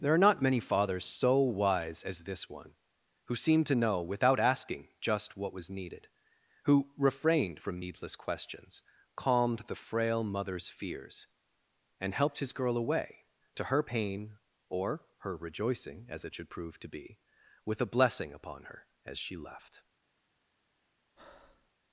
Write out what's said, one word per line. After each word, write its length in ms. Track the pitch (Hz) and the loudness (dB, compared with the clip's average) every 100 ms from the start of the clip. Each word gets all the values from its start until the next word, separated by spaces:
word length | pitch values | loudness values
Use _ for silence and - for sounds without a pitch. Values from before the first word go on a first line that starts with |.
There 120 | 139 | 4
are 140 | 165 196 | 6 6
not 140 | 165 | 6
many 180 | 131 127 | 4 2
fathers 460 | - 98 101 92 | 2 2 2 0
so 320 | - - 127 135 | 0 4 4 4
wise 640 | 131 98 101 92 82 80 | 2 4 4 2 0 -6
as 200 | 95 87 | -6 -6
this 280 | 82 92 - | -4 -4 -4
one, 260 | 73 73 _ _ _ _ _ | -8 -16 _ _ _ _ _
who 100 | - | -6
seemed 320 | 120 - 160 147 | 0 4 4 4
to 80 | |
know 260 | 127 117 92 | 4 4 2
without 380 | 85 101 123 127 | -2 2 4 6
asking 480 | 117 131 - 76 73 _ | 4 2 -2 -8 -10 _
just 340 | - 107 - | -2 -2 -2
what 160 | - 98 | -6 -6
was 180 | 92 87 | -6 -8
needed; 380 | 98 90 - - _ _ _ _ _ | -8 -10 -12 -18 _ _ _ _ _
who 280 | - 143 139 - | 6 6 4 2
refrained 640 | 139 - 160 165 95 76 | 2 4 2 2 0 -4
from 220 | - 90 | -6 -6
needless 380 | 90 - 82 - | -6 -8 -10 -8
questions, 680 | - 85 - - - - _ _ _ | -6 -6 -6 -12 -14 -16 _ _ _
calmed 460 | - 135 123 120 113 | -4 2 2 2 -2
the 140 | - | -6
frail 500 | 101 - 113 113 113 | -10 -4 0 2 0
mother's 440 | 110 98 95 90 - | 0 -2 -4 -4 -4
fears, 580 | - 95 73 67 - - _ _ _ _ _ _ _ | -6 -8 -8 -10 -14 -16 _ _ _ _ _ _ _
and 160 | 98 | -6
helped 260 | 98 147 - | 0 0 0
his 120 | 135 | -6
girl 260 | - 127 120 | -2 -2 0
away 460 | 117 156 - - _ _ _ | 0 -2 -4 -14 _ _ _
to 80 | - 95 | -8 0
her 120 | 139 | 0
pain 560 | 151 120 104 101 107 104 _ _ _ | 0 -2 -2 -4 -8 -16 _ _ _
or 380 | 92 98 156 _ _ | -4 -2 -4 _ _
her 180 | 101 85 | -8 -6
rejoicing 680 | 82 78 110 131 - 76 120 | -8 -4 -2 -2 -6 -12 -10
as 160 | 80 | -8
it 100 | 80 | -8
should 140 | - 85 | -10 -10
prove 280 | - 85 - | -8 -10 -10
to 80 | 82 | -14
be, 320 | 76 - - _ _ _ _ | -14 -14 -20 _ _ _ _
with 160 | - 110 | -6 -4
a 60 | 117 | -2
blessing 460 | 123 127 - 78 | 4 4 4 -6
upon 320 | 73 - 69 | -8 -12 -12
her 240 | - - _ _ | -14 -20 _ _
as 120 | - 67 | -12 -10
she 200 | - 90 | -8 -10
left. 480 | 71 71 - - _ _ _ _ _ _ _ _ _ _ _ _ _ _ - - - _ _ _ _ | -12 -16 -20 -20 _ _ _ _ _ _ _ _ _ _ _ _ _ _ -20 -20 -20 _ _ _ _